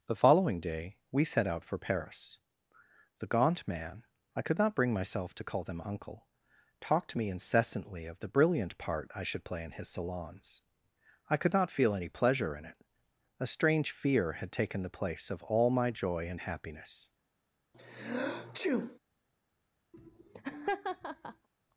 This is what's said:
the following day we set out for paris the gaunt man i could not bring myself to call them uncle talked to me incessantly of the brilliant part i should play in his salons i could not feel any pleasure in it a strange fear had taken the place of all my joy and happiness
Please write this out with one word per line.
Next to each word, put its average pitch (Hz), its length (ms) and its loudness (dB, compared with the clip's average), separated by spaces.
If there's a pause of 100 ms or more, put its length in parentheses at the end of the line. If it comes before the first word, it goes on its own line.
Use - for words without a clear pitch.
the - 80 0
following 143 440 6
day 82 380 -4 (140)
we 139 120 2
set 120 220 2
out 85 180 0
for - 140 -6
paris - 640 -4 (800)
the 104 80 -4
gaunt 139 400 2
man 85 360 -6 (320)
i - 60 0
could 160 160 0
not 214 160 2
bring 123 180 2
myself 95 440 -2
to - 80 -8
call 95 200 -4
them 85 160 -6
uncle - 460 -8 (540)
talked - 320 0
to - 80 -2
me 110 100 0
incessantly 92 760 2
of 82 140 -10
the 101 100 -6
brilliant 139 480 2
part - 360 -4
i 98 100 -4
should - 200 -6
play 85 180 -6
in 80 100 -8
his - 180 -6
salons 90 720 -6 (680)
i 151 60 4
could 170 160 2
not 190 180 2
feel 113 240 4
any 90 140 -2
pleasure 120 480 2
in 76 80 -12
it - 140 -18 (640)
a 131 60 -2
strange 156 440 2
fear 107 460 2
had 92 160 -8
taken 98 300 0
the - 140 -8
place 87 320 -2
of 90 140 -6
all 117 260 4
my 123 220 2
joy 87 360 -2
and 90 120 -6
happiness - 720 -8 (4000)